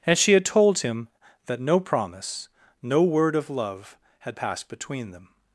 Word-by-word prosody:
And 170 +1 +4
she 170 +4 +6
had 190 -1 +6
told 205 -1 +5
him 115 -1 -5 0.4
that 125 0 -6
no 155 +8 +2
promise, 100 - -5 0.3
no 140 +7 +2
word 160 -2 +2
of 150 -1 -2
love, 105 -8 -8 0.2
had - - -11
passed - - -6
between 125 -8 -10
them. 90 +1 -22
140 Hz, 175 wpm, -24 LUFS, 115-170 Hz, 0.4 s, she